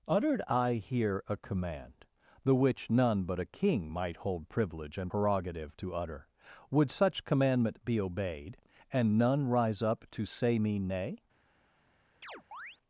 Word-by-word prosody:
Uttered 290 Hz, -7 st, +3 dB
I 125 Hz, 0 st, +2 dB
here 110 Hz, -3 st, -1 dB
a 105 Hz, -, -2 dB
command, 85 Hz, -10 st, -7 dB, 0.4 s
the 135 Hz, 0 st, +5 dB
which 130 Hz, -2 st, +2 dB
none 115 Hz, -4 st, +4 dB
but 90 Hz, +1 st, -3 dB
a 90 Hz, -, -2 dB
king 140 Hz, -, 0 dB
might 85 Hz, 0 st, -4 dB
hold 90 Hz, -6 st, -5 dB
privilege 80 Hz, -9 st, -4 dB
and 90 Hz, -2 st, -5 dB
prerogative 90 Hz, -6 st, -1 dB
to 90 Hz, -2 st, -7 dB
utter, 85 Hz, -4 st, -7 dB, 0.4 s
would 145 Hz, 0 st, +5 dB
such 195 Hz, +7 st, +1 dB
commandment 130 Hz, -6 st, +2 dB
be 115 Hz, -3 st, +1 dB
obeyed, 90 Hz, -5 st, -5 dB, 0.3 s
and 110 Hz, -4 st, +3 dB
none 135 Hz, +4 st, +4 dB
rise 115 Hz, -4 st, +2 dB
up 110 Hz, +1 st, -1 dB
to 110 Hz, -, -5 dB
say 120 Hz, +4 st, +1 dB
me 105 Hz, -2 st, +1 dB
nay?" 95 Hz, -, -4 dB
105 Hz, 145 wpm, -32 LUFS, 90-125 Hz, 0.4 s, the